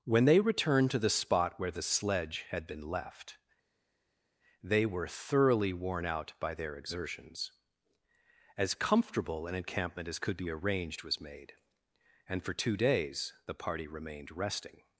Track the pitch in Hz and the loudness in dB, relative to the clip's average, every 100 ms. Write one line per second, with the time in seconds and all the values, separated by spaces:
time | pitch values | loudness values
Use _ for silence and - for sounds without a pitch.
0 | - 113 127 175 214 220 - 135 131 120 | 4 6 8 8 6 0 4 4 4 4
1 | 104 - - 92 87 - 90 82 - - | 2 0 2 2 2 -2 -4 -4 -2 -2
2 | 101 95 80 - - 90 80 78 76 87 | 0 0 -2 -8 -6 -8 -6 -10 -4 -4
3 | - - - - _ _ _ _ _ _ | -6 -14 -18 -18 _ _ _ _ _ _
4 | _ _ _ _ _ _ 92 104 110 92 | _ _ _ _ _ _ 2 4 4 0
5 | 82 - - 143 135 117 98 90 92 90 | -4 -8 2 6 8 6 4 0 -2 0
6 | 85 80 76 - 80 80 78 73 82 87 | 0 -2 -4 -6 -4 -4 -6 -6 -8 -6
7 | 78 - 67 - - _ _ _ _ _ | -6 -10 -14 -12 -12 _ _ _ _ _
8 | _ _ _ _ _ - 98 - - 214 | _ _ _ _ _ -4 -4 -2 2 2
9 | - - 82 80 85 92 87 - 87 - | 2 -4 -4 -6 -4 -6 -4 -4 -4 -6
10 | 85 80 - 90 87 80 98 98 82 - | -8 -4 -4 -4 -4 -4 -2 -2 -4 -10
11 | 78 - 78 71 69 - _ _ _ _ | -8 -8 -8 -14 -18 -20 _ _ _ _
12 | _ _ - 92 - 87 120 98 120 117 | _ _ -6 -4 -4 -4 -2 2 2 2
13 | 73 69 - - - - - 82 78 78 | -2 -6 -10 -12 -14 -8 -6 -6 -8 -10
14 | 78 73 73 80 101 - - 80 _ | -10 -12 -12 -6 -6 -6 -10 -20 _